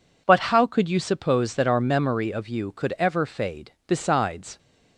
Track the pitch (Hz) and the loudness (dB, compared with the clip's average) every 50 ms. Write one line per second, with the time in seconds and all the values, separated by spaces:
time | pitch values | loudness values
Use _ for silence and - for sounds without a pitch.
0 | _ _ _ _ _ - 185 180 - - 233 226 240 240 - 226 196 165 180 185 | _ _ _ _ _ 4 6 6 6 2 2 2 2 4 2 0 0 2 0 -4
1 | - - 185 - - 156 131 123 120 113 - - 127 127 123 120 120 127 143 143 | -2 -2 -6 -4 0 0 2 2 2 0 -2 0 2 2 2 2 2 2 2 2
2 | 147 135 120 113 110 110 101 113 107 107 120 113 104 98 - - - 131 - - | 2 0 0 -2 -2 -2 -4 -6 -8 -6 -6 -6 -6 -6 -6 -6 -6 -6 -2 0
3 | 170 185 156 170 156 - - - 113 92 80 76 76 - _ _ _ - 180 - | -2 0 0 -2 -4 -4 -4 -4 -4 -4 -4 -10 -16 -20 _ _ _ -4 -4 -2
4 | - - 156 135 113 92 85 87 - - - _ _ _ _ _ _ _ _ | 0 0 0 2 0 -2 -4 -10 -16 -18 -20 _ _ _ _ _ _ _ _